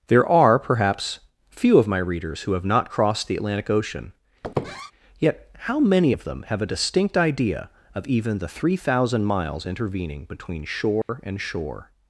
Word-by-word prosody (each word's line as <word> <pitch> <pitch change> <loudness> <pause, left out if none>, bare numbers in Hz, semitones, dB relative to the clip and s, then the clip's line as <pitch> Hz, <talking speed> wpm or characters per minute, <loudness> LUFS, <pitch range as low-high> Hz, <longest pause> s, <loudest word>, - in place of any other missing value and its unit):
There 120 +1 +6
are, 160 -10 +7
perhaps, 100 -5 0 0.3
few 245 -3 +5
of 110 - +6
my 95 -2 0
readers 85 -3 -5
who 100 - -2
have 90 0 -3
not 115 +6 +2
crossed 105 -2 0
the - - -2
Atlantic 105 -1 -4
ocean; 105 +1 -2 1.1
yet - - 0
how - - -3
many 185 - +5
of 115 - -1
them - - -9
have - - -3
a - - -1
distinct 195 +1 0
idea 140 - +1 0.3
of - - -8
even 115 -5 -1
the 85 - -7
three 170 +4 -1
thousand 125 - +1
miles 90 -7 -3
intervening 90 - -6
between 80 -4 -11
shore 110 +6 -2
and 100 +1 -8
shore? - - -7
105 Hz, 170 wpm, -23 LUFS, 95-125 Hz, 1.1 s, are